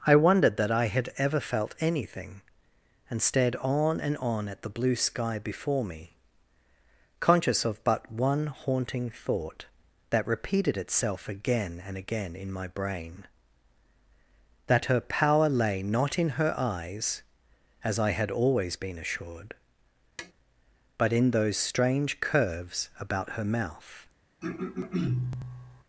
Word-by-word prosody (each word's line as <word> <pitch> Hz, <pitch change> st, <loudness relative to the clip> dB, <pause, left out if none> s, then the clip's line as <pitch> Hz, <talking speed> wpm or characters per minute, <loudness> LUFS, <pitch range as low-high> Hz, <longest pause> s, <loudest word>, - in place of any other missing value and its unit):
I 145 Hz, -, +9 dB
wondered 165 Hz, -, +7 dB
that 105 Hz, 0 st, +1 dB
I 115 Hz, +1 st, +3 dB
had 125 Hz, +3 st, -1 dB
ever 140 Hz, +2 st, +2 dB
felt 105 Hz, -6 st, -3 dB
anything, 105 Hz, -, -3 dB, 0.7 s
and 115 Hz, -2 st, -4 dB
stared 125 Hz, -2 st, +4 dB
on 150 Hz, +4 st, +1 dB
and 145 Hz, 0 st, -1 dB
on 115 Hz, -5 st, -2 dB
at 100 Hz, -1 st, -10 dB
the -, -, -5 dB
blue 125 Hz, +4 st, +1 dB
sky 115 Hz, -1 st, 0 dB
before 125 Hz, +6 st, -2 dB
me, 85 Hz, -2 st, -12 dB, 1.1 s
conscious 170 Hz, -10 st, +5 dB
of 110 Hz, -1 st, -3 dB
but 110 Hz, +2 st, +1 dB
one 135 Hz, +6 st, 0 dB
haunting 130 Hz, -3 st, -3 dB
thought -, -, -5 dB, 0.4 s
that -, -, +2 dB
repeated 180 Hz, -, 0 dB
itself 95 Hz, -, 0 dB
again 100 Hz, -4 st, -2 dB
and 95 Hz, -1 st, -8 dB
again 95 Hz, -2 st, -5 dB
in 95 Hz, +1 st, -9 dB
my 95 Hz, -1 st, -6 dB
brain 95 Hz, -1 st, -6 dB, 1.4 s
that 120 Hz, -1 st, +5 dB
her 125 Hz, -2 st, +3 dB
power 150 Hz, +4 st, +4 dB
lay 110 Hz, -7 st, +1 dB
not 125 Hz, -, 0 dB
in 165 Hz, -2 st, +2 dB
her 155 Hz, +3 st, +1 dB
eyes, 100 Hz, -4 st, -2 dB, 0.6 s
as -, -, 0 dB
I 105 Hz, -2 st, +2 dB
had 105 Hz, -1 st, -1 dB
always 120 Hz, -8 st, +1 dB
been 90 Hz, -1 st, -7 dB
assured, 85 Hz, +1 st, -7 dB, 1.4 s
but 115 Hz, 0 st, +3 dB
in 125 Hz, +2 st, +5 dB
those 110 Hz, -3 st, +2 dB
strange 130 Hz, +3 st, +1 dB
curves 90 Hz, -, 0 dB
about 95 Hz, -1 st, -4 dB
her 110 Hz, -2 st, -4 dB
mouth. 115 Hz, +2 st, -5 dB
115 Hz, 130 wpm, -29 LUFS, 100-135 Hz, 1.4 s, I